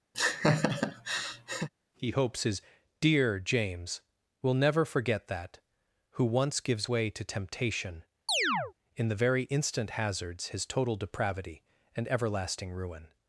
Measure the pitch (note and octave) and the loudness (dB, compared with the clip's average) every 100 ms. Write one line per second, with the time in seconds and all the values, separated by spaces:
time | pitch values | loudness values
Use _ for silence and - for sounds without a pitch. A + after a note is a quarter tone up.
0 | _ - - - D#3 D3+ - - - - | _ -2 -2 2 2 4 2 0 -4 -6
1 | - - - - - - D#3+ _ _ _ | -6 -4 -6 -10 -10 -6 -6 _ _ _
2 | B2 C3+ B2+ - A#2+ F#2+ - _ _ _ | 0 2 2 2 -2 -2 -8 _ _ _
3 | D#3 D3+ B2 G2 F#2 B2 G2+ F2 F2 - | 4 6 4 2 0 0 0 -4 -8 -10
4 | _ _ _ _ C3 C3 C#3+ D3+ D#3 C#3+ | _ _ _ _ 0 4 4 4 2 0
5 | A#2 G#2 - F2 F2 - _ _ _ _ | 2 -2 -2 -8 -8 -16 _ _ _ _
6 | _ - B2 A#2+ C#3+ - - A2+ - A#2+ | _ 0 2 2 2 -2 -2 -2 0 0
7 | A2 - G#2+ G#2+ F#2+ - A#2+ - G2 E2+ | 0 -4 -8 -6 -6 -2 -2 -2 -6 -12
8 | - _ - - C6+ B5 C5+ _ _ - | -16 _ 0 2 2 0 -4 _ _ -2
9 | A2+ G#2 A#2+ C3 B2+ C#3+ - - G#2 - | 0 4 4 2 2 0 0 -2 -4 -2
10 | G#2+ F#2+ F2+ F2 - G2 - - B2 G#2+ | -2 -2 -6 -8 -8 -6 -2 0 0 -2
11 | G2+ - G#2 F#2+ F2+ D#2 _ _ _ - | -4 -2 -2 -2 -8 -14 _ _ _ -6
12 | A#2 B2+ A#2 G2+ F#2 - F#2+ F2+ F#2 D#2+ | -2 0 2 0 -2 -6 -6 -6 -6 -8
13 | D#2+ _ | -16 _